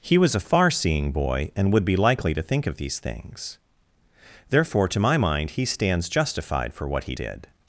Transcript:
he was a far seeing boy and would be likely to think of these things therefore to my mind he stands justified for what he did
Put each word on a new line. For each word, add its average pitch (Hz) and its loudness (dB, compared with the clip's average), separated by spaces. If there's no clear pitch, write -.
he - 2
was 180 4
a 107 2
far 170 4
seeing 73 0
boy 69 -2
and 98 2
would 104 4
be 95 2
likely 101 2
to 76 -2
think 143 -2
of 76 -4
these 69 -8
things - -10
therefore 143 2
to - -2
my 123 2
mind 78 0
he - -4
stands 90 0
justified 73 -4
for 73 -8
what 69 -4
he 64 -8
did 53 -10